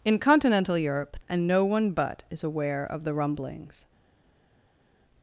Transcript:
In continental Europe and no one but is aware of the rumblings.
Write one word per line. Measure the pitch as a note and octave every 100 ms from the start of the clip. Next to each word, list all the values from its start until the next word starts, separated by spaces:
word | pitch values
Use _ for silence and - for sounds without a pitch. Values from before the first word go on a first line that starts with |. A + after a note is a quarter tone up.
In | G#3+ G#3+
continental | C4+ D4+ C#4 G3+ F#3+ E3+
Europe | D3+ C#3 C#3+ - -
and | F3 F3
no | F#3
one | G3 G#3+ G#3+
but | D#3+ C#3 - -
is | E3
aware | D#3+ D#3 C#3+ C#3+
of | C#3 D#3 D#3
the |
rumblings. | D3 D3 C#3+ C3 - D3 - - _ _ _ _ _ _ _ _ _ _ _ _ _